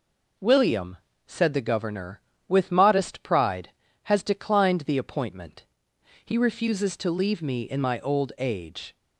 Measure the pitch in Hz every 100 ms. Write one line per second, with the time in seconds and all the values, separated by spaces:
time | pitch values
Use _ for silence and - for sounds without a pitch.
0 | _ _ _ _ 196 269 214 107 90 92
1 | _ _ _ - 165 143 117 110 110 104
2 | 90 107 _ _ _ 190 - 180 202 190
3 | 185 - - 160 113 92 - _ _ _
4 | - 208 - 196 - 208 190 180 143 135
5 | - - 117 92 82 - _ _ _ _
6 | _ _ _ 233 240 - 233 196 202 -
7 | 180 175 202 202 151 123 113 139 131 123
8 | 135 143 139 - 131 98 80 - - _
9 | _